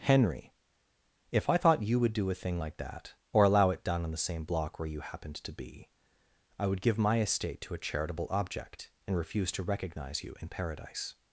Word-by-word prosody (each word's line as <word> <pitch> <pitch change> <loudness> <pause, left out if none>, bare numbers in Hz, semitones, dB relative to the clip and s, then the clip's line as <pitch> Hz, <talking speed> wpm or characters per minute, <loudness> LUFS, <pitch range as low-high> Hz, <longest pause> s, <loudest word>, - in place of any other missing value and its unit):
Henry, 125 - +4 0.8
if - - +2
I 175 - +6
thought 165 -8 +6
you 115 +4 +3
would 120 -2 +4
do 105 -3 -1
a - - -1
thing 90 -1 -3
like 80 -2 -5
that, - - -10 0.2
or 105 - +8
allow 100 -1 +7
it - - -6
done 85 -1 -1
on 80 - -4
the 80 - -6
same 80 -1 -1
block 80 -3 -3
where 80 - -3
you 75 -1 -6
happened 75 -1 -10
to - - -7
be, 65 -1 -13 0.7
I 100 - 0
would 95 -1 0
give 115 +1 +3
my 110 +1 +4
estate 110 - +1
to - - -8
a - - -5
charitable 80 +3 -3
object, 95 -1 -4
and 95 -2 -1
refuse 90 +3 -1
to 95 - -4
recognize 85 -7 -4
you - - -11
in - - -8
Paradise. 85 -5 -6
90 Hz, 210 wpm, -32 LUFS, 80-105 Hz, 0.8 s, or